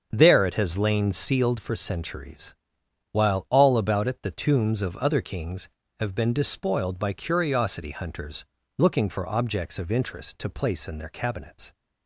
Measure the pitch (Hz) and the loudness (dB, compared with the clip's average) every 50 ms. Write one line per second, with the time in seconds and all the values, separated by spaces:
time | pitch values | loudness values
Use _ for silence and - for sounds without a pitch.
0 | _ _ - 110 151 175 156 117 98 90 - - 104 87 80 95 104 107 107 104 | _ _ 4 8 8 8 8 8 4 2 2 0 0 0 0 0 0 2 2 2
1 | 101 101 92 - - - 135 127 123 120 123 113 - - 113 - - - 98 85 | 2 0 0 0 0 0 2 2 2 2 0 -2 -4 -4 -2 -2 0 -2 -2 -4
2 | 82 - - 71 67 67 - - - - - _ _ _ _ _ _ _ _ _ | -4 -8 -10 -10 -12 -14 -14 -14 -16 -16 -16 _ _ _ _ _ _ _ _ _
3 | _ _ - 107 107 104 98 95 - _ - 135 143 139 127 117 101 98 107 104 | _ _ 0 2 4 4 2 0 -2 _ 4 6 6 6 6 2 2 2 0 0
4 | 107 123 127 _ - 95 - - - 147 147 127 110 110 110 98 104 90 92 107 | 0 -2 -4 _ -8 -8 -6 -2 0 2 2 4 4 2 0 0 -2 -4 -4 -2
5 | - 147 156 127 - - - 90 80 80 90 92 - - _ _ _ _ _ _ | -2 0 0 0 -2 -2 -8 -6 -6 -6 -6 -8 -10 -12 _ _ _ _ _ _
6 | 110 101 95 113 113 117 120 143 143 - - - - 190 190 143 95 92 95 92 | -6 -4 -2 0 0 2 2 2 2 0 0 -2 -2 -2 0 0 0 -2 -2 -2
7 | 104 101 101 - - - 170 175 170 151 135 123 117 98 - - 78 76 71 - | -4 -4 -4 -6 -4 -2 0 0 0 0 0 0 0 -2 -4 -6 -8 -10 -8 -8
8 | 92 82 - - 73 73 73 - - _ _ _ _ _ _ - 127 139 - 139 | -8 -8 -8 -8 -10 -10 -10 -12 -14 _ _ _ _ _ _ 2 2 2 4 2
9 | 107 98 - 98 90 87 107 117 123 113 - 95 85 - - - 90 82 110 127 | 0 0 -2 -6 -6 -2 -2 -2 -2 0 -2 -4 -4 -4 -6 -6 -4 -2 0 -2
10 | 123 - - 69 - - - - - - - - - 120 90 - - - 80 80 | -2 -2 -8 -10 -12 -12 -10 -8 -8 -8 -4 -2 -2 -2 -2 -4 -6 -8 -8 -8
11 | 80 78 - - - 123 113 90 73 - - - - - _ _ _ _ _ _ | -10 -12 -8 -6 -6 -6 -6 -6 -12 -14 -14 -14 -14 -16 _ _ _ _ _ _
12 | _ | _